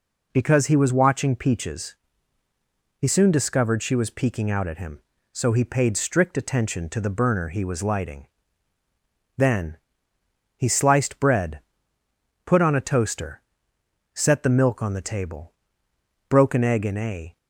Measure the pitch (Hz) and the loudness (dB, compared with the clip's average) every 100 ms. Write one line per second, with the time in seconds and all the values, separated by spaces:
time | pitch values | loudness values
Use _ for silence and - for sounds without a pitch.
0 | _ _ _ 131 123 151 139 151 139 127 | _ _ _ -2 4 2 4 2 4 4
1 | 131 131 143 123 139 120 87 76 - _ | 2 2 -2 0 0 0 -4 -10 -12 _
2 | _ _ _ _ _ _ _ _ _ _ | _ _ _ _ _ _ _ _ _ _
3 | 135 - 196 151 - 135 113 113 - 127 | -2 4 4 4 0 0 0 0 0 -2
4 | 110 - 127 - 107 101 92 80 82 71 | -2 -2 -4 -2 -2 -2 -4 -6 -10 -12
5 | _ _ _ - 123 117 117 131 123 104 | _ _ _ -4 0 0 0 0 0 0
6 | - 165 180 139 - 131 110 90 82 117 | -2 0 0 -2 -4 -2 -2 -4 -6 -4
7 | 104 95 123 104 82 101 92 85 101 104 | -4 -2 0 0 -4 -4 -4 -4 -4 -4
8 | 82 71 69 _ _ _ _ _ _ _ | -6 -12 -20 _ _ _ _ _ _ _
9 | _ _ _ - 131 107 80 78 _ _ | _ _ _ -2 0 0 -4 -12 _ _
10 | _ _ _ _ _ _ 123 - 139 143 | _ _ _ _ _ _ -2 0 2 2
11 | 131 - 139 117 85 76 _ _ _ _ | 0 -2 2 2 -2 -10 _ _ _ _
12 | _ _ _ _ - 180 165 139 - 135 | _ _ _ _ 0 2 4 0 0 0
13 | 110 - 76 - _ _ _ _ _ _ | 0 -4 -12 -14 _ _ _ _ _ _
14 | _ - - 147 135 127 131 - 107 95 | _ -4 0 2 2 4 2 0 -6 -6
15 | - 107 87 76 82 _ _ _ _ _ | -6 -6 -6 -10 -16 _ _ _ _ _
16 | _ _ _ 139 135 127 120 113 104 101 | _ _ _ 4 6 2 2 0 -2 -4
17 | 113 90 80 _ | -6 -8 -12 _